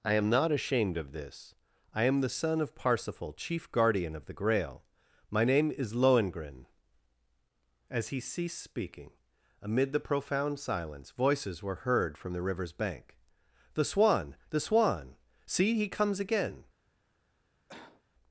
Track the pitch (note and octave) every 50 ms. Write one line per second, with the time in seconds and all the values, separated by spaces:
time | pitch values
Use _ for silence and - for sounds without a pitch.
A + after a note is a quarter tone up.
0 | - G#2+ G#2+ G#2+ G#2 G#2+ A#2 C3 D#3 E3 D3+ C3+ - - C3+ B2 G#2+ F#2+ E2+ E2
1 | D2+ C#2 D2 D#2 C#2+ - - - - - _ _ _ _ _ _ _ _ - A2
2 | A2+ C3 C#3 C#3 C3+ A#2+ - - - D#3+ D#3+ D#3+ D#3 - _ - - C3 A#2+ A2
3 | - - - - F2 D#2 D2+ - - - C3+ C3 - - - B2 A2+ A2+ A2 G2
4 | E2+ D#2 D#2+ D#2 - - E2+ - G2 A2 A2+ G2+ E2 C#2 B1+ B1 _ _ _ _
5 | _ _ _ _ _ _ G#2 G#2+ A2+ B2 C3+ C#3+ D#3 D#3 - - C3 G2+ A2 A#2+
6 | C3 C3 C3 A#2+ G#2 F#2 - E2+ D#2 D2 C#2 B1+ B1+ _ _ _ _ _ _ _
7 | _ _ _ _ _ _ _ _ _ _ _ _ _ _ _ _ _ _ C3+ A#2+
8 | A2 - C#3+ C3 - - - - F3 E3+ - - - - _ - G2 F2 - -
9 | D2 D2 - _ _ _ _ _ _ _ _ _ - G#2 A2 B2 C3+ C3+ C#3 D3+
10 | D3 - D3 C#3+ C#3 - C#3+ C#3 C#3+ D3 D3 C#3+ - - G#2+ F2 E2 D#2 D2 C#2+
11 | C#2 - - - B2+ C#3 D3 C3 - G2+ F2 - - G2 F#2+ - - B2 B2+ A2+
12 | F#2 D#2+ D2+ - - F#2 F2+ F2+ F2+ F#2+ F#2+ F2 F2+ E2 - - A2 G2 D#2+ C2
13 | - - - _ _ _ _ _ _ _ _ _ _ _ - D#3+ D3 - - G3
14 | G#3+ A3 E3 G#2 D2+ C#2+ C2+ - _ _ - D3+ - - G#3+ A3+ A3+ E3 G2+ D#2
15 | C#2 C2 C2 _ _ _ _ _ _ - - - G3 G#3+ A#3 A3 G#3 G3+ - -
16 | G#3 G#3 G3+ F#3+ G3+ G3 A3+ G#3 D#3 F#2+ D2+ C2+ - _ _ _ _ _ _ _
17 | _ _ _ _ _ _ _ _ _ _ _ _ _ _ - - - - - _
18 | _ _ _ _ _ _